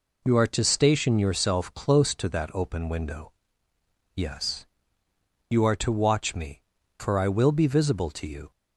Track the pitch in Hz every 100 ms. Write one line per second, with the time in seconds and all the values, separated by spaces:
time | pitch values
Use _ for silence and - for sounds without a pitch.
0 | _ _ 131 120 113 - 113 - 143 151
1 | - 113 98 92 - 90 - - - 143
2 | 139 - 90 85 76 95 90 82 82 82
3 | 78 78 78 _ _ _ _ _ _ _
4 | _ - 80 71 - - - _ _ _
5 | _ _ _ _ _ 117 110 104 - 107
6 | 107 107 - 87 76 71 _ _ _ _
7 | - 98 98 98 131 151 151 143 147 101
8 | 85 - 78 71 73 _ _